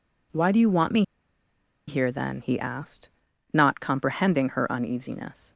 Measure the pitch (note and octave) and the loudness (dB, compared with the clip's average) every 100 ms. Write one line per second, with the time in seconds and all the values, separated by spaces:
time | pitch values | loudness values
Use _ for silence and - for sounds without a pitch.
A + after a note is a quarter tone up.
0 | _ _ _ D#3+ F3 G#3 A3+ F3+ D#3+ A3+ | _ _ _ 0 2 4 4 4 2 2
1 | G3 _ _ _ _ _ _ _ - C#3 | 0 _ _ _ _ _ _ _ -8 -2
2 | B2+ C3 C3 C3+ B2+ B2+ B2 B2 - - | -2 -2 -6 -6 -4 -4 -4 -10 -14 -20
3 | - _ _ _ _ D#3 C#3+ - - C3+ | -20 _ _ _ _ 4 4 2 -4 -2
4 | C3+ - F#3 D#3 C3 - B2+ B2 A#2+ B2 | -2 0 2 2 0 -2 -4 -4 -4 -6
5 | B2+ A#2 - - - | -8 -10 -12 -14 -20